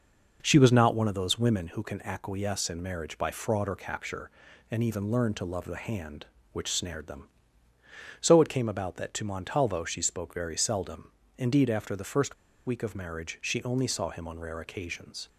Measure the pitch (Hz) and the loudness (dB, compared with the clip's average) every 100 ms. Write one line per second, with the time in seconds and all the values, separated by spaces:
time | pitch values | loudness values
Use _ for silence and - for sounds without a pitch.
0 | _ _ _ _ - 151 131 123 117 110 | _ _ _ _ 6 8 10 8 6 4
1 | 110 98 90 - 117 104 85 - 104 98 | 0 0 -2 2 2 2 -2 -8 -6 -6
2 | 110 95 - 98 101 95 - 85 92 87 | -6 -6 -6 -4 -2 -2 -4 -4 -6 -6
3 | 76 - 80 - - 107 98 92 - - | -6 -4 -4 -2 0 2 2 -4 -6 -8
4 | - - - - - - _ 113 117 104 | -6 -8 -10 -18 -20 -20 _ 0 0 0
5 | 101 120 117 104 90 87 87 87 - 107 | 0 2 2 0 -4 -6 -6 -8 -6 -6
6 | 78 76 - _ _ 85 - - 90 80 | -8 -12 -16 _ _ -8 -2 -4 -4 -8
7 | 73 69 - _ _ _ _ _ - - | -10 -14 -16 _ _ _ _ _ -20 -18
8 | - - - 170 151 135 113 101 92 - | -18 -6 8 8 8 2 -2 -2 -6 -6
9 | 104 - 107 95 90 147 123 87 85 - | -8 -6 -4 -6 -2 2 2 0 -4 -2
10 | - 92 85 87 85 80 - 104 87 80 | -2 -4 -8 -6 -4 -2 0 0 -2 -10
11 | - _ _ - 123 143 127 107 - 98 | -18 _ _ -4 2 4 4 2 -2 -6
12 | 98 143 135 - _ _ - 120 110 95 | -2 0 0 -4 _ _ -6 -4 -4 -6
13 | 87 80 82 - - 151 127 127 127 - | -8 -8 -8 -8 -4 -4 0 0 0 0
14 | 87 - 82 82 82 80 80 - 87 - | -2 -4 -10 -8 -8 -8 -8 -10 -8 -10
15 | - - - | -12 -14 -14